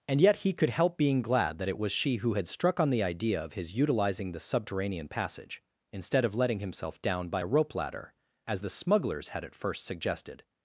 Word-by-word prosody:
And 140 Hz, 0 st, +2 dB
yet 200 Hz, +5 st, +8 dB
he 195 Hz, -, 0 dB
could 155 Hz, -2 st, +2 dB
help 170 Hz, +2 st, +2 dB
being 140 Hz, -3 st, +3 dB
glad 115 Hz, -9 st, +1 dB
that 95 Hz, +2 st, -3 dB
it 95 Hz, -, -2 dB
was 105 Hz, -2 st, -1 dB
she 135 Hz, -5 st, +2 dB
who 115 Hz, +1 st, 0 dB
had 100 Hz, -4 st, -2 dB
struck 180 Hz, -, +1 dB
on 160 Hz, -3 st, +4 dB
the 120 Hz, -5 st, +2 dB
idea 90 Hz, 0 st, -1 dB
of 80 Hz, -3 st, -11 dB
his 90 Hz, +1 st, -6 dB
utilizing 105 Hz, -9 st, +1 dB
the 85 Hz, -, -8 dB
subterranean 95 Hz, -4 st, -2 dB
passage, -, -, -5 dB, 0.3 s
instead 100 Hz, +7 st, +1 dB
of 110 Hz, -3 st, -2 dB
letting 120 Hz, -3 st, +1 dB
himself 100 Hz, -3 st, -5 dB
down 90 Hz, -1 st, -2 dB
by 95 Hz, +1 st, -1 dB
a 90 Hz, -, -3 dB
rope 150 Hz, +3 st, +2 dB
ladder, -, -, -6 dB, 0.3 s
as 105 Hz, -3 st, -3 dB
the 100 Hz, -1 st, -5 dB
smugglers 205 Hz, -, +1 dB
had -, -, -6 dB
at -, -, -13 dB
first -, -, -4 dB
suggested. -, -, -4 dB
110 Hz, 220 wpm, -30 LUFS, 95-140 Hz, 0.3 s, yet